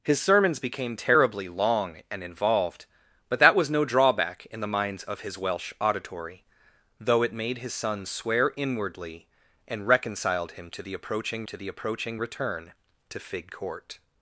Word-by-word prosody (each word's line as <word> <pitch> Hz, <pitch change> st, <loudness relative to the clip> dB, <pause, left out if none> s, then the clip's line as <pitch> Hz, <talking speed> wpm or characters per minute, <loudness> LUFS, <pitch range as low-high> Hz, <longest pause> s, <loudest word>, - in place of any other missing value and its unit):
His 145 Hz, -2 st, +2 dB
sermons 195 Hz, -5 st, +6 dB
became 125 Hz, -2 st, -5 dB
terribly 100 Hz, -3 st, +4 dB
long 95 Hz, -2 st, 0 dB
and 95 Hz, -3 st, -7 dB
involved, 85 Hz, -1 st, 0 dB, 0.4 s
but -, -, -2 dB
that -, -, +11 dB
was -, -, +2 dB
no 150 Hz, 0 st, +3 dB
drawback 130 Hz, 0 st, +3 dB
in 115 Hz, -, -12 dB
the 105 Hz, -1 st, -5 dB
minds 100 Hz, -1 st, -2 dB
of 105 Hz, -, -7 dB
his 95 Hz, -, -8 dB
Welsh 95 Hz, -2 st, -4 dB
auditory; 85 Hz, +2 st, -3 dB, 0.5 s
though 115 Hz, +1 st, +3 dB
it 120 Hz, -, 0 dB
made 115 Hz, +2 st, -4 dB
his 125 Hz, 0 st, -7 dB
son 105 Hz, -4 st, -4 dB
swear 115 Hz, +6 st, +1 dB
inwardly 100 Hz, -, -5 dB, 0.4 s
and 105 Hz, -3 st, -7 dB
reconciled 100 Hz, -8 st, +2 dB
him 85 Hz, -1 st, -15 dB
to -, -, -10 dB
the 95 Hz, -, -9 dB
approaching 110 Hz, +2 st, -5 dB
to -, -, -10 dB
the 100 Hz, -1 st, -10 dB
approaching 115 Hz, +1 st, -5 dB
return 115 Hz, +1 st, -5 dB, 0.4 s
to -, -, -8 dB
Fig -, -, -10 dB
Court. -, -, -10 dB
110 Hz, 165 wpm, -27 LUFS, 95-120 Hz, 0.5 s, that